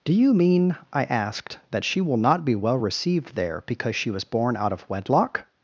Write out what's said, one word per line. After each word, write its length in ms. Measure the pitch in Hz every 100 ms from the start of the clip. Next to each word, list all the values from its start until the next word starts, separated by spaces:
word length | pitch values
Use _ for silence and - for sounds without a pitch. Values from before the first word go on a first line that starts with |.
"Do 100 | -
you 200 | 190 269
mean," 420 | 214 175 180 180 170 -
I 120 | 143
asked, 560 | 127 120 104 - - - _
"that 140 | 107
she 180 | - -
will 160 | 175 120
not 260 | 117 170
be 120 | 147
well 220 | 107 107 131
received 580 | 107 - 175 175 139
there 280 | - 87 82 -
because 280 | 117 117
she 160 | 110 120
was 140 | 98
born 320 | - 113 120 110
out 160 | 104
of 160 | 92 -
wedlock?" 560 | 98 98 143 247 - - _